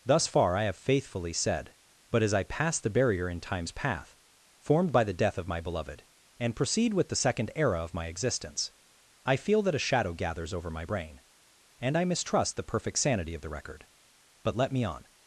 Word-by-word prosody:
Thus - - +5
far 90 - +4
I 105 - +2
have 100 -4 -1
faithfully 95 -8 -1
said. 80 - -1 0.3
But 115 -2 +3
as 110 -1 +3
I 100 -2 +3
pass 155 - 0
the 115 - -2
barrier 100 -6 +3
in 85 -1 -7
Time's 85 -1 -5
path, - - -4 0.4
formed 165 +4 +3
by 125 -3 +6
the 100 -3 -3
death 85 - +1
of - - -6
my 85 0 -4
beloved, 85 -2 -7 0.4
and 120 -1 -1
proceed 225 - +2
with 165 -5 +2
the - - -4
second 120 -4 +2
era 145 - +2
of 85 0 -9
my 85 -2 -5
existence, 85 +2 -2 0.5
I 130 +1 +4
feel 210 +11 +3
that 190 -3 +1
a - - 0
shadow 90 -6 +2
gathers 85 -2 -5
over 90 -1 -6
my 80 0 -8
brain, 80 -5 -6 0.6
and 130 +6 +1
I 170 - +3
mistrust 175 -2 +1
the - - -4
perfect - - -2
sanity 85 +1 +2
of 85 - -9
the - - -10
record. - - -12 0.6
But - - -1
let 135 +1 +2
me 130 -2 +1
on. 110 - -6
105 Hz, 210 wpm, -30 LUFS, 85-135 Hz, 0.6 s, by